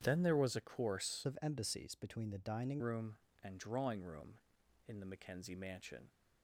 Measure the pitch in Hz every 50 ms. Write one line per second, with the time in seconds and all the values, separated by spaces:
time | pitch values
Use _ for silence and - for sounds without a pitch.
0 | - 123 139 170 180 175 160 147 139 120 - 117 - - - - 123 107 95 92
1 | - - - - - 143 139 - - 151 151 131 104 - - - - - - _
2 | - 101 - 117 113 107 98 95 95 110 107 113 123 131 139 147 120 117 117 113
3 | 113 110 107 - - _ _ - - 98 95 92 - 104 113 131 139 127 113 101
4 | 90 87 80 73 73 90 104 - _ _ _ _ _ _ _ _ _ - 110 101
5 | 98 95 95 - - - 92 90 92 92 90 92 95 95 92 92 - - - 58
6 | - - _ _ _ _ _ _